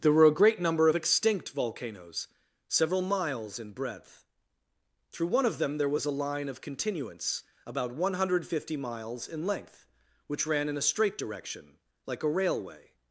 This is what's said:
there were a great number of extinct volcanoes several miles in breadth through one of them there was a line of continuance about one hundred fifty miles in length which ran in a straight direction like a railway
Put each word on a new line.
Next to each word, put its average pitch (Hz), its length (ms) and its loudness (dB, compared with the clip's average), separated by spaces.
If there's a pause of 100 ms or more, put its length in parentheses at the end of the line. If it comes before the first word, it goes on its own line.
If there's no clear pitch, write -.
there 151 120 6
were 156 120 10
a 151 140 8
great 214 200 6
number 165 300 4
of 160 80 6
extinct 208 540 0
volcanoes 110 800 -6 (400)
several 165 320 2
miles 147 580 -2
in 104 140 -10
breadth 117 500 -8 (880)
through 170 160 -2
one 247 180 2
of 160 140 0
them 147 180 0
there 143 120 2
was 143 160 0
a 143 140 -2
line 143 280 -2
of 135 140 -8
continuance 139 800 -6 (240)
about 123 300 -4
one 185 160 0
hundred 180 340 0
fifty 156 320 -4
miles 120 500 -6
in 160 200 -6
length 110 400 -6 (400)
which 147 180 -4
ran 151 240 0
in 147 80 -2
a 135 80 -2
straight 208 320 0
direction 95 600 -10 (260)
like 127 160 -6
a 156 80 0
railway 127 640 -2 (200)